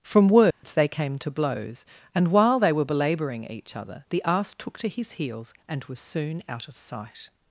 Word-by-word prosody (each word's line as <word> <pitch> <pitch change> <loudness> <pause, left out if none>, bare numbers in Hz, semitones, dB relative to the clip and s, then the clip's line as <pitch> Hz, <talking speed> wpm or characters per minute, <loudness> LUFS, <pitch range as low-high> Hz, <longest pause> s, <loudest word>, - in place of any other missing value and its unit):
From 205 -2 +6
words 225 +1 +6
they 155 -2 +4
came 145 -2 -5
to 150 - -6
blows; 130 -6 -4 0.3
and 180 -1 +3
while 220 +7 +6
they - - +5
were 150 -1 +1
belabouring 145 -5 -2
each 110 -2 -12
other 105 +4 -12
the 175 - -2
Ass 180 +4 0
took - - -12
to 220 - -3
his 235 +2 -7
heels 115 -8 -8
and 145 -4 -6
was 130 -1 -5
soon 160 +3 -3
out 120 +4 -9
of 145 - -19
sight. 105 -1 -7
150 Hz, 200 wpm, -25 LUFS, 125-175 Hz, 0.3 s, From